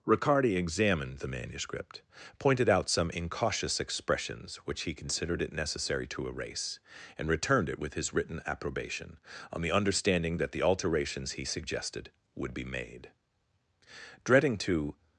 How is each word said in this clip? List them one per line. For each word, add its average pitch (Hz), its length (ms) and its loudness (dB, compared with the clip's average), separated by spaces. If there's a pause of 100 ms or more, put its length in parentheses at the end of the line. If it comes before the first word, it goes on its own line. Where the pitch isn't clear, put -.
Riccardi 123 540 6
examined 82 600 2
the - 80 -4
manuscript, - 720 -8 (380)
pointed 131 280 4
out 95 220 6
some 82 220 2
incautious 85 680 -2
expressions - 760 -4 (100)
which - 180 -4
he 78 120 -4
considered 78 480 -2
it 73 100 -2
necessary 73 560 -4
to - 180 -4
erase, 64 540 -8 (380)
and 78 100 -4
returned 80 400 4
it 67 120 -4
with 76 160 -6
his - 180 -4
written 82 320 0
approbation, 71 720 -6 (340)
on 85 100 -4
the 80 100 0
understanding 92 680 2
that 73 160 -2
the 69 100 0
alterations 78 680 2
he 69 100 -8
suggested - 680 -6 (220)
would 62 200 -6
be 64 100 -6
made. 62 460 -8 (1120)
Dreading 131 360 6
to 76 360 0 (220)